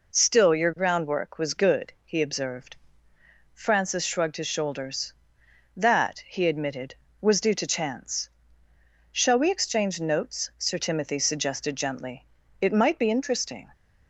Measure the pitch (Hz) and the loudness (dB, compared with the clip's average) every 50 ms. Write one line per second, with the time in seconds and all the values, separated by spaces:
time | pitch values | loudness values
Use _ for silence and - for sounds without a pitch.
0 | _ _ - - - - - 233 202 170 160 160 165 170 156 165 185 180 175 170 | _ _ 0 0 0 4 6 6 6 6 6 4 2 0 0 0 0 0 2 0
1 | 160 147 147 - - _ - - 160 147 151 - 202 185 151 107 - - - _ | 0 0 -2 -4 -4 _ -6 -4 -4 -4 0 2 4 4 4 2 -2 -8 -16 _
2 | _ _ - 160 151 143 - 143 135 131 123 123 123 - - - - - _ _ | _ _ -2 -2 -2 -2 -2 -6 -6 -6 -6 -10 -14 -18 -20 -20 -20 -20 _ _
3 | _ _ _ _ _ - _ _ _ _ _ - - - 214 196 190 185 - 180 | _ _ _ _ _ -20 _ _ _ _ _ -6 0 2 2 2 2 0 -2 -4
4 | - - - 185 165 160 - - - - - 165 151 147 139 143 135 135 135 - | -4 -2 0 0 -2 -2 -2 -6 -6 -4 -4 -2 -2 -2 -4 -6 -8 -8 -8 -8
5 | - - _ _ _ _ _ _ _ _ - _ _ _ _ 185 196 233 226 175 | -8 -10 _ _ _ _ _ _ _ _ -20 _ _ _ _ 2 4 4 6 6
6 | 123 - - - - - - 196 180 165 151 151 151 143 135 127 127 135 - _ | 4 2 -2 -10 -20 -10 -4 0 0 2 2 0 -4 -4 -4 -6 -10 -12 -14 _
7 | _ _ _ _ - 214 208 185 - 220 202 - 170 151 - - 160 143 123 90 | _ _ _ _ 2 2 2 4 2 0 0 0 -2 -4 -2 -2 -2 -4 -6 -8
8 | - - - - - - _ _ _ _ - _ _ _ _ _ _ _ _ _ | -10 -8 -8 -8 -8 -10 _ _ _ _ -20 _ _ _ _ _ _ _ _ _
9 | _ _ - - - 262 247 247 285 359 392 - - - - 220 208 196 175 170 | _ _ -4 0 4 4 4 4 4 2 2 0 -4 -2 0 0 0 0 -2 -4
10 | 165 156 151 165 254 - - - - - _ _ - - - 165 - - 160 156 | 0 0 0 0 -2 -4 -8 -8 -8 -8 _ _ -6 -4 -4 -2 -2 -2 -2 -2
11 | 143 - 147 139 - - 156 147 143 139 135 - - 147 143 - 147 135 131 123 | -2 -2 -4 -2 -2 -2 -2 -2 -2 -4 -4 -4 -6 -6 -4 -2 -4 -4 -4 -6
12 | 123 127 123 - _ _ _ _ _ _ - - 190 190 180 214 220 294 339 _ | -10 -12 -12 -14 _ _ _ _ _ _ -6 -2 0 2 4 4 4 4 2 _
13 | 240 220 220 254 277 - 247 - - - 127 98 - - - _ _ _ _ _ | 0 2 2 0 0 -2 -4 -4 -4 -8 -10 -14 -16 -20 -20 _ _ _ _ _
14 | _ | _